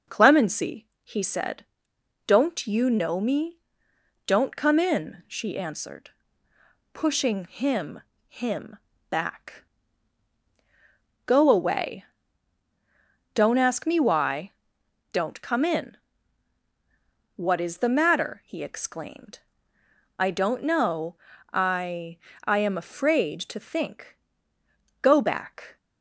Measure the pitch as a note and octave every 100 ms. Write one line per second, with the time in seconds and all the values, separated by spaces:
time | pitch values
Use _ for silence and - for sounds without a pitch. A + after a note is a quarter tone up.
0 | _ - A3 D4+ G#3+ - D3+ A3 _ _
1 | - G#3+ G3 F3+ - - - _ _ _
2 | _ _ - G3+ D#4+ - - G#3+ B3+ A3
3 | E3 F3+ A3 C#4+ E4 - _ _ _ _
4 | _ _ - G3 C4 - D4 D4+ F4+ A#3+
5 | D#3 - _ - G#3+ - E3+ D3+ - C#2+
6 | - _ _ _ _ _ _ _ _ -
7 | D#4 C#4 C4 G3 F3+ - C#4 A#3 D3 G2
8 | _ _ _ - B3 E3 - - _ _
9 | _ E3 E3 - - - _ _ _ _
10 | _ _ _ _ _ _ _ _ _ _
11 | _ _ - C4 D4+ G3+ E3+ F3 - F#3+
12 | - _ _ _ _ _ _ _ _ _
13 | _ _ _ - G#3+ B3 B3+ B3+ D#4+ E4+
14 | B3 D#3+ C#3 C#3 F#3+ _ _ _ _ _
15 | _ F#3+ D#3+ - - A#3+ E4 D4 - _
16 | _ _ _ _ _ _ _ _ _ _
17 | _ _ _ - F3+ F3 F3 E3+ A#3+ C4
18 | E4 D4+ - - _ E3+ D3 - - E3
19 | D3+ - - - _ _ _ _ _ _
20 | _ - F#3 F3+ G3 B3 D4 E4 G#3+ E3
21 | D#3+ - - - _ - F#3 F3+ F3+ F3
22 | E3+ E3+ - - - G#3 G#3 F#3 - -
23 | C#4 D#4 D#3 D#3+ - G#3 - E4 B3 -
24 | - _ _ _ _ _ _ _ _ _
25 | C4 D4 G#3+ - - - - - _ _